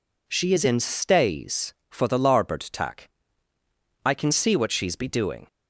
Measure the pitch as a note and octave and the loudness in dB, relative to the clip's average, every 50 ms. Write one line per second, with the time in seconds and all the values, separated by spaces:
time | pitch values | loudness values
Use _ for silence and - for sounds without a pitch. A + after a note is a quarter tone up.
0 | _ _ _ _ _ _ - - - F3+ F#3+ F3 C#3+ C3 A#2+ A#2+ - - - - | _ _ _ _ _ _ -6 -4 0 2 2 2 2 2 2 2 0 -2 -6 -6
1 | - - F#3+ F3 C3+ G2+ D#2+ C#2 A1 - - - - - _ _ _ _ - - | 2 4 4 4 6 2 0 -4 -8 -8 -6 -6 -6 -8 _ _ _ _ -4 -2
2 | C3 A2+ B2+ B2+ C3 C3+ C3 A2+ G2 - D#2+ D2 - - - - E2+ B1 - - | 0 0 0 2 4 4 4 4 2 0 -4 -8 -6 -12 -6 -6 -6 -6 -6 -16
3 | - _ _ _ _ _ _ _ _ _ _ _ _ _ _ _ _ _ _ _ | -20 _ _ _ _ _ _ _ _ _ _ _ _ _ _ _ _ _ _ _
4 | _ C3 C#3 - - D3 D3 - - A3+ G#3 D3+ A2+ A2 - - G2+ F2+ E2+ _ | _ -2 -2 0 0 -2 0 0 0 0 2 0 0 -2 -2 -4 -4 -4 -4 _
5 | B2+ C3+ - A#2+ G#2+ E2+ B1+ A#1 - _ _ _ _ | -8 -4 -2 -2 -2 -2 -4 -8 -14 _ _ _ _